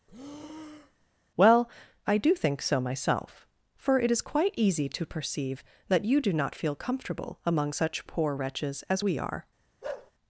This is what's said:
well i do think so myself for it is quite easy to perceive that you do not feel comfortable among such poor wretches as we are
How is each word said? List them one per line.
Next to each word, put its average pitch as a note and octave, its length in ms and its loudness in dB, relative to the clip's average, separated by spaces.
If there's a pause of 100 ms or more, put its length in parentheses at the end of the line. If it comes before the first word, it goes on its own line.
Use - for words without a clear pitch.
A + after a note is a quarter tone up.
(1400)
well A#3 320 6 (380)
i G#3 120 2
do D4 160 4
think C#3+ 260 0
so - 180 0
myself B2+ 720 -2 (300)
for C4 200 2
it A#3 140 2
is A#3 80 2
quite F4+ 340 0
easy D#3 360 0
to D#3+ 160 -6
perceive C3+ 580 -6 (240)
that F#3+ 160 2
you C4 160 2
do G3+ 140 2
not D3 200 0
feel D3 220 -2
comfortable - 720 -6
among D3+ 260 2
such - 380 -4
poor D#3 260 0
wretches C#3 560 -4
as F#3+ 140 0
we F#3 160 0
are - 280 -6 (840)